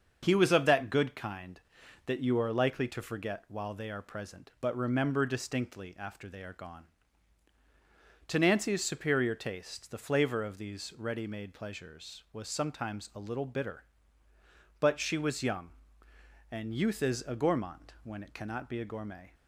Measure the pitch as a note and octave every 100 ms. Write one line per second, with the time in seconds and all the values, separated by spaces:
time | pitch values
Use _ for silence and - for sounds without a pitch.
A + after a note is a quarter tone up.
0 | _ _ - G3 F3+ E3 C#3+ C3+ B2 C3+
1 | C#3 - A2 F#2+ F2+ F2+ _ - - -
2 | - C3+ B2+ A#2+ A2+ A2+ C3 B2+ B2+ -
3 | - A2+ G#2+ G2 - G#2 G#2 G#2 A2 G2+
4 | - G#2 G2+ - - _ B2 B2 B2 B2+
5 | C#3+ C#3 C3+ B2+ - B2+ A#2+ G2+ F#2 F2
6 | G2+ - G2+ F#2+ F#2 F#2 F2+ E2 E2 _
7 | _ _ _ _ _ _ _ _ _ _
8 | - - - D#3+ E3+ G#3 A3+ G3 - -
9 | D3+ C#3 A#2+ A2 A2 F#2 - - - -
10 | - C#3+ C#3+ A#2 G#2+ G2 G#2 G2 - -
11 | A2+ A2+ G#2+ G#2 G2+ - G#2 G2 F2+ D#2+
12 | - - _ G#2+ G#2+ - D3+ - A2+ G#2
13 | - G#2+ G#2 A#2+ C#3 B2+ A#2+ E2 _ _
14 | _ _ _ _ _ - _ _ D3 D3
15 | - D#3+ D3+ - B2 G2 E2+ - - _
16 | - - - - - A2+ A2 A2+ G#3+ G#3
17 | C3+ A#2+ - A#2+ D3+ D#3 F#2 D#2 - -
18 | A2+ G#2 G2+ - G#2+ A#2 B2 A#2 G#2+ G#2+
19 | G2+ F2+ F2+ _